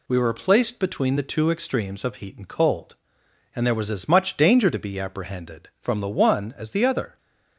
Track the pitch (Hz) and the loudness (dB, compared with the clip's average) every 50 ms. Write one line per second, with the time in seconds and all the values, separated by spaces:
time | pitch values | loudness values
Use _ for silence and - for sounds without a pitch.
0 | _ - 127 127 123 117 113 - - - 190 - 240 - - _ 185 - - - | _ 0 0 2 2 0 -2 -2 2 4 4 4 4 0 -2 _ -4 -4 -2 -2
1 | 135 131 135 143 135 - - 160 156 160 165 165 - - - 117 101 95 98 98 | 0 0 0 0 -2 -2 -2 0 0 0 0 -2 -4 -2 -2 -2 -2 -2 -6 -6
2 | - 131 - - 104 95 - - 95 - - - 165 151 101 85 - _ - _ | -6 -6 -6 -6 -12 -12 -10 -12 -16 -12 0 2 2 2 2 0 -6 _ -20 _
3 | _ _ _ _ _ _ _ _ _ _ _ 123 120 123 117 110 107 101 110 95 | _ _ _ _ _ _ _ _ _ _ _ -2 0 0 0 0 -2 -2 -4 -4
4 | - - 170 185 185 - - - 147 175 240 254 226 165 113 101 - 101 98 95 | 2 4 4 4 4 0 0 2 4 4 6 4 4 2 0 0 -6 -6 -6 -4
5 | 98 95 - 98 90 90 98 92 85 82 82 78 - - _ _ _ - 113 104 | -6 -6 -6 -8 -8 -8 -8 -8 -8 -12 -14 -18 -18 -20 _ _ _ -4 -2 -2
6 | 101 98 107 143 220 233 165 107 101 110 - - 110 110 - 196 226 262 240 - | -2 -4 0 2 2 2 2 0 -4 -8 -10 -10 -12 -6 -2 0 0 0 0 -2
7 | - - _ _ _ _ _ _ _ _ _ | -6 -8 _ _ _ _ _ _ _ _ _